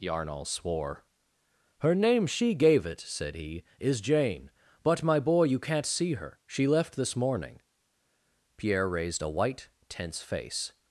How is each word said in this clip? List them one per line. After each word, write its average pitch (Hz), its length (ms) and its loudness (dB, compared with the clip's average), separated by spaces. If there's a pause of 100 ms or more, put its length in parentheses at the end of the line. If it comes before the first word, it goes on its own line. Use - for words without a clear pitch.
Yarnall 78 440 -4
swore. 78 600 -4 (720)
"Her 165 160 2
name, 220 320 2
she 233 280 0
gave 147 300 6
it," 82 140 -8
said - 360 -8
he, 80 280 -8 (160)
"is 127 220 0
Jane. 110 500 0 (320)
But, 160 200 2
my 156 160 4
boy, 165 240 4
you 135 160 2
can't 151 260 -4
see 175 300 -2
her. 80 320 -12
She 135 200 0
left 156 280 2
this 131 200 -2
morning." 123 460 -4 (960)
Pierre 95 320 0
raised 85 320 -2
a 78 80 -2
white, 104 400 -2 (200)
tense - 320 -8
face. - 520 -8 (160)